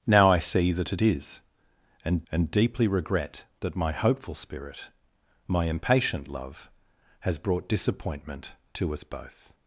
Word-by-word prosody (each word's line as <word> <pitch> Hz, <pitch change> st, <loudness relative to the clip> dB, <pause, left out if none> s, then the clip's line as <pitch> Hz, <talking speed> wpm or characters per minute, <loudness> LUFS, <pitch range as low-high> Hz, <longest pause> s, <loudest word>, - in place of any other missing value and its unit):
"Now 100 Hz, -3 st, +9 dB
I 90 Hz, -, +5 dB
see 90 Hz, +2 st, +3 dB
that 90 Hz, +1 st, -2 dB
it 95 Hz, -, -3 dB
is, 95 Hz, -11 st, +1 dB, 0.6 s
and 85 Hz, -1 st, -1 dB
and 80 Hz, 0 st, 0 dB
deeply 115 Hz, +5 st, +3 dB
regret 95 Hz, -5 st, -2 dB, 0.2 s
that -, -, -5 dB
my 80 Hz, -3 st, -1 dB
hopeful 75 Hz, -, 0 dB
spirit, 70 Hz, 0 st, -7 dB, 0.6 s
my 85 Hz, -2 st, +1 dB
impatient 105 Hz, +11 st, +1 dB
love, 65 Hz, -1 st, -11 dB, 0.5 s
has 90 Hz, -4 st, -2 dB
brought 90 Hz, 0 st, -2 dB
disappointment 75 Hz, -8 st, -1 dB, 0.2 s
to -, -, -2 dB
us 75 Hz, -, -5 dB
both. -, -, -14 dB
85 Hz, 145 wpm, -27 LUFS, 75-100 Hz, 0.6 s, Now